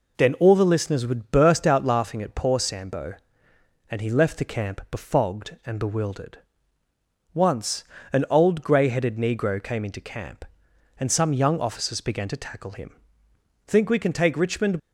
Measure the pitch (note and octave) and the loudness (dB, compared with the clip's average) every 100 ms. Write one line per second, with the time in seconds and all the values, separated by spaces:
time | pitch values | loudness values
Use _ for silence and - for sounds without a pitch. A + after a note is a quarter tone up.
0 | _ - B2+ - F3+ G3 F#3+ E3 - C#3+ | _ 2 2 6 6 8 6 4 2 -2
1 | A#2+ B2 - C#3+ D#3+ D#3+ F3+ C3+ C3+ A#2+ | -2 -4 0 6 6 6 2 2 2 0
2 | A2+ A2 G2+ - C3 B2+ - G2 F#2+ F#2 | -2 -8 -8 -4 -2 0 -2 -6 -10 -10
3 | D2 - _ _ _ _ _ _ _ A2 | -10 -12 _ _ _ _ _ _ _ -8
4 | A2 A#2+ D#3+ - - - G2+ G2 - - | -2 2 2 0 -6 -4 -6 -8 -10 -12
5 | - D3 G#2 G#2 G#2 - - A2 A2 A2 | -2 0 0 -6 -14 -14 -10 -6 -4 -4
6 | G#2 F#2+ - - _ _ _ _ _ _ | -6 -8 -14 -20 _ _ _ _ _ _
7 | _ _ _ D#3 F#3 B2+ - - - - | _ _ _ 0 0 0 -4 -8 -10 -20
8 | - C3+ C#3 D3 F3+ E3 - C#3+ C#3 B2 | -4 -2 2 4 4 2 0 2 2 0
9 | B2 A2 A#2 A2+ G#2 G2 - A#2 G#2 F#2+ | -4 -2 -2 -2 -2 -4 -4 -6 -6 -10
10 | - A#2 D#2+ - - _ _ _ _ _ | -12 -12 -14 -16 -20 _ _ _ _ _
11 | C3+ - D#3+ C3 C3+ E3 A2+ - - - | -2 0 0 2 2 0 -4 -6 -8 -6
12 | - A2 G2 - - - G2 G#2 - _ | -6 -6 -6 -8 -10 -14 -14 -12 -14 _
13 | _ _ _ _ _ _ _ G#3 G#3+ A#3 | _ _ _ _ _ _ _ 2 4 0
14 | F#3 D3+ E3+ C#3 F#3 - G#3 E3+ _ | 0 0 0 0 -4 -2 -2 -4 _